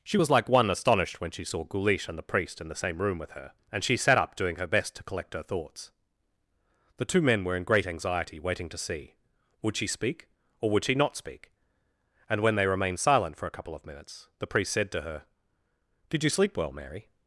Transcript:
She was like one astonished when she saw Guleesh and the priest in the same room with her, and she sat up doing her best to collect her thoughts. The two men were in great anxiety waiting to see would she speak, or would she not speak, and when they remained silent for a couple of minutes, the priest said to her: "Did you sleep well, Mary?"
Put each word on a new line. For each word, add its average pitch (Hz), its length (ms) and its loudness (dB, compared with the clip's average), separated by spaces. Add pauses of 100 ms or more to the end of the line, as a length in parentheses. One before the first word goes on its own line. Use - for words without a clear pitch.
She - 140 0
was 170 140 4
like 123 200 6
one 120 200 6
astonished 92 500 2
when 82 120 -6
she - 120 -10
saw 82 220 -6
Guleesh 98 420 0
and 85 100 -10
the 78 60 -10
priest - 380 -4
in 80 80 -10
the 80 60 -8
same 87 260 -4
room 98 160 0
with 78 140 -10
her, 67 200 -16 (200)
and 104 120 -4
she 120 140 2
sat 127 220 6
up 82 180 0
doing 87 220 -2
her 90 100 -6
best 101 280 0
to - 80 -16
collect - 300 -8
her 82 80 -6
thoughts. - 500 -8 (1040)
The 127 80 -4
two 185 160 2
men 113 220 4
were 90 120 0
in 90 80 -4
great 101 240 4
anxiety 85 520 -4
waiting 87 300 -4
to 85 80 -12
see - 360 -8 (460)
would 110 160 -2
she 104 120 -4
speak, - 400 -4 (340)
or 110 80 0
would 104 140 4
she 135 100 0
not 143 220 2
speak, - 360 -16 (800)
and 107 120 0
when 110 120 4
they 98 140 4
remained 95 320 0
silent 107 360 2
for 90 120 -8
a - 40 -8
couple - 220 -12
of 73 120 -14
minutes, - 420 -16 (100)
the 104 80 -6
priest - 260 0
said 104 200 -2
to 82 100 -6
her: 78 220 -10 (880)
"Did 156 120 -2
you 151 80 2
sleep 190 260 0
well, 76 160 -2
Mary?" 71 380 -14 (160)